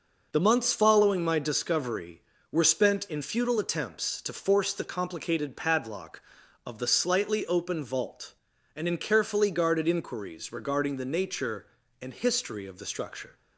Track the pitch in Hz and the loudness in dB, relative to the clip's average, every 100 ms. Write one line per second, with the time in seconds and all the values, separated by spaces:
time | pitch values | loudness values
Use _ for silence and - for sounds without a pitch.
0 | _ _ _ 151 190 240 240 - 214 214 | _ _ _ 4 6 4 2 4 6 8
1 | 208 190 165 160 147 135 - 160 127 107 | 6 4 2 0 0 -4 0 0 0 -4
2 | 85 82 _ _ _ 156 170 - 202 202 | -6 -14 _ _ _ 2 2 4 4 4
3 | - 151 - 220 240 233 180 160 113 80 | -4 -6 -4 -2 2 0 0 -4 -4 -6
4 | - - - - - 196 180 - - - | -6 -6 -8 -4 2 2 2 -4 -6 -4
5 | 180 170 - 165 147 - 160 160 113 101 | -4 -4 -2 -2 -2 -4 0 0 -2 -10
6 | 82 - _ - - _ - 113 120 - | -12 -18 _ -20 -20 _ -12 -6 0 0
7 | 175 185 202 214 185 175 175 170 123 131 | 2 0 0 -2 0 0 0 -6 -2 -4
8 | 113 - - _ _ _ _ - 170 170 | -4 -8 -20 _ _ _ _ -6 -4 -2
9 | - 214 208 208 208 175 165 165 160 175 | 2 2 2 2 2 2 2 2 2 0
10 | - 117 98 80 - 117 110 143 143 135 | -2 -8 -8 -10 -10 -8 -2 0 0 -2
11 | 127 165 190 - 127 104 - _ _ _ | -2 -2 -4 -4 -4 -4 -10 _ _ _
12 | 131 - 247 - - 107 95 90 98 - | -14 -2 0 0 -4 -8 -8 -10 -10 -8
13 | 113 - - _ _ | -8 -10 -16 _ _